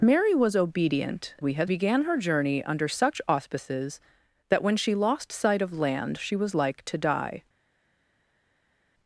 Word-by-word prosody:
Mary 345 - +6
was 235 - +3
obedient, 170 -1 0
we 140 -1 0
have 160 +4 -1
began 200 +9 +2
her 340 +2 0
journey 145 - +1
under 155 0 -1
such 255 - +1
auspices 140 0 -3 0.5
that 190 -1 +3
when 205 +1 +3
she 215 0 +1
lost 215 +7 0
sight 205 -3 +1
of 180 -4 -3
land 140 -3 -2
she 205 - -4
was 205 -2 -2
like 140 -3 0
to - - -4
die. - - -2
185 Hz, 150 wpm, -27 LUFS, 145-215 Hz, 0.5 s, Mary